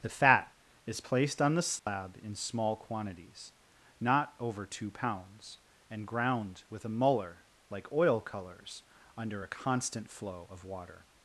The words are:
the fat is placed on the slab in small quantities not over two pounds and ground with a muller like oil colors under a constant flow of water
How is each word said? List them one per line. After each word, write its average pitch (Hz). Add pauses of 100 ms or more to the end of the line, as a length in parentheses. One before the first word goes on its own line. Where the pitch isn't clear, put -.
the -
fat 127 (360)
is 113
placed 139
on 147
the 175
slab 95
in 107
small 110
quantities 98 (480)
not 135
over 104
two 104
pounds 101 (320)
and 107
ground 113
with 113
a 110
muller 113 (240)
like -
oil 143
colors - (340)
under 104
a 92
constant 123
flow 90
of 92
water 90 (180)